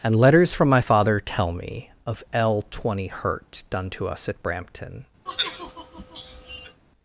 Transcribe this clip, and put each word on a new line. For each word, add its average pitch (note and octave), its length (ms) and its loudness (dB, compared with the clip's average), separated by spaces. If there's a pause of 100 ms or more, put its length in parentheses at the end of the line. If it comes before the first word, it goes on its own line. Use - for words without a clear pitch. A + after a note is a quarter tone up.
And A2 120 2
letters C#3+ 380 8
from D#3+ 140 4
my C3 140 6
father G#2 420 4
tell F2 300 -2
me F#2+ 400 -10 (140)
of A2+ 260 -8
L A2 380 0
twenty G2 380 -4
hurt - 640 -6
done F#2+ 200 -4
to - 160 -6
us F2+ 220 -4
at - 140 -8
Brampton. F2 640 -8 (2000)